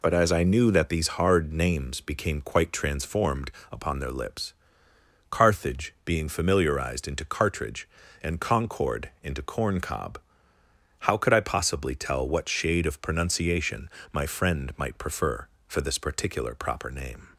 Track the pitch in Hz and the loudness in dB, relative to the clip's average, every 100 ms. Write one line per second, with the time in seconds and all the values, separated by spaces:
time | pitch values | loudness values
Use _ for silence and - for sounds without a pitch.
0 | 82 87 85 85 87 110 120 92 - 85 | 4 6 6 6 6 6 6 6 4 0
1 | 78 - 87 90 76 80 87 78 65 65 | 0 2 6 6 4 2 2 2 -4 -8
2 | - 73 85 73 - 87 82 - 73 71 | -6 -4 -2 -4 2 2 2 0 -2 -2
3 | - 107 92 69 - - - - 76 67 | -2 0 0 0 -6 -14 -16 -6 -4 -4
4 | 65 64 55 - - _ _ _ _ _ | -4 -4 -6 -8 -12 _ _ _ _ _
5 | _ _ _ - 113 98 - - - _ | _ _ _ 4 4 4 -6 -6 -12 _
6 | - 85 76 - 85 98 78 71 62 64 | -4 -2 -2 -2 2 4 2 0 -4 -8
7 | - 67 - - 107 - 53 55 - - | -8 -10 -8 0 0 0 -8 -10 -16 -20
8 | - - 78 82 - 113 113 - 69 57 | -20 -8 -6 -4 0 2 0 -2 -2 -2
9 | - _ 73 71 - - 110 92 - 52 | -8 _ -8 -8 -6 -2 0 0 -4 -6
10 | 50 - _ _ _ _ _ _ _ _ | -8 -12 _ _ _ _ _ _ _ _
11 | - 104 - 110 101 87 - 71 65 65 | 2 2 4 4 4 0 0 -2 -4 -4
12 | - 65 65 80 - - 80 85 82 - | -2 -2 2 0 0 -2 2 2 0 -2
13 | - 80 85 - 85 85 - - - - | -4 0 0 0 0 0 -2 -6 -12 -18
14 | - 73 71 - 92 80 65 - 69 - | -6 -4 -4 0 0 0 -4 -4 -6 -4
15 | - - 76 53 - _ _ - 73 - | -8 -2 -2 -2 -10 _ _ -4 -2 -4
16 | - - - - 58 58 - - 62 65 | -4 -4 -4 -4 -6 -4 -6 -6 -8 -8
17 | 65 53 - | -10 -12 -18